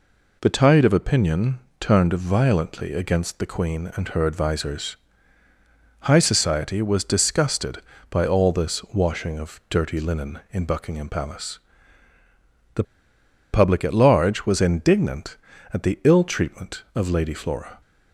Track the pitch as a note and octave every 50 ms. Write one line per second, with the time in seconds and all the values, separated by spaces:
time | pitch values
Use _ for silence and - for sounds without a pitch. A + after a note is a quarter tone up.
0 | _ _ _ _ _ _ _ _ - A2 - - C3+ C3+ D#3 D#3 C3 G#2+ G2 F2
1 | - - C#3+ C3+ G#2 D#2+ D#2+ E2+ G#2+ B2+ C3 B2 _ _ _ _ - - A2 F#2+
2 | F2+ E2+ F#2 F2+ F2+ F2 F#2+ A2 C3+ C3+ G#2+ E2 D#2+ - - - E2+ E2+ C#2+ E2
3 | F#2 - F2+ E2+ E2+ - - _ - - - - F2+ D#2+ D#2+ D#2+ E2+ F2+ - -
4 | F#2 - - E2+ D#2+ D#2+ D#2 D#2 D#2 D#2 D#2 D2+ - D2 C#2+ C#2+ - - - _
5 | _ _ _ _ _ _ _ _ _ _ _ _ _ _ _ _ _ _ _ _
6 | - - C#3 E3+ - - - - - F2 D2+ D2+ D#2 - F#2+ G2+ A2 G#2 G2+ F#2+
7 | - - G#2 F#2+ - - - - D3+ C3+ - - - C#2 B1+ - _ - - -
8 | - _ - F#2 E2+ - F2+ F#2+ F#2+ F#2 F2 F2+ E2 D#2 - - - _ - G2+
9 | F2+ E2+ D#2+ - - E2+ D#2 D#2 D#2 - - - _ _ - F2 D#2+ - - D#2+
10 | D#2+ E2+ E2 D#2 C#2 C#2+ D2 - - _ - G2 E2+ D#2 D#2+ D2+ - - E2 D#2
11 | D2 C#2+ - D#2 C#2+ D2 - - - - - - _ _ _ _ _ _ _ _
12 | _ _ _ _ _ _ _ _ _ _ _ _ _ _ _ - G#2 _ _ _
13 | _ _ _ _ _ _ _ _ _ _ - A2 G2 F2+ F#2 F2 - D2 F#2 A2
14 | B2 C#3 A#2+ D#2+ D#2+ G2 G#2 - - G#2+ G2 - F#2+ F2 E2+ D#2+ - D3+ F#3+ G#3+
15 | E3 D2+ C2 D2 - - - _ _ - - - - - - F2+ - F#2 G2 -
16 | - C#3+ E3+ F3+ F3 F3 - - F2+ - - - F#2 - - - - _ _ -
17 | F#2+ F2+ F2 E2 D#2+ D#2+ D2+ - - E2+ D2 A#1 - - - - _ _ _ _
18 | _ _